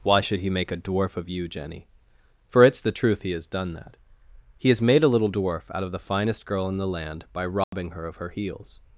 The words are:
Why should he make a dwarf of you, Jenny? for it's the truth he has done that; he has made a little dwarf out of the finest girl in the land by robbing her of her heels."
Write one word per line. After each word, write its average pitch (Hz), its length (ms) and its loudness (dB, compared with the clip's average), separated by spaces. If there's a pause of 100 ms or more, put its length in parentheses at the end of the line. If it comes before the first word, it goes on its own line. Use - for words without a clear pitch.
Why 101 160 4
should 95 200 -2
he 95 100 -2
make 92 220 -2
a 90 60 -6
dwarf 95 380 -2
of 90 140 -8
you, 90 180 -6
Jenny? 82 380 -12 (640)
for 123 160 8
it's 127 160 4
the 110 100 0
truth 107 300 0
he 92 100 -4
has 82 160 -6
done 92 260 -4
that; - 240 -14 (600)
he 131 120 2
has 113 120 4
made 127 220 6
a 151 60 6
little 110 220 2
dwarf 92 340 -2 (100)
out 95 80 -4
of 92 80 -6
the 95 80 -6
finest 104 480 -2
girl 95 220 -2
in 95 80 -4
the 95 100 -4
land 82 460 -8
by 90 120 -6
robbing 92 460 -6
her 82 160 -12
of 82 100 -12
her 87 120 -10
heels." - 500 -10 (180)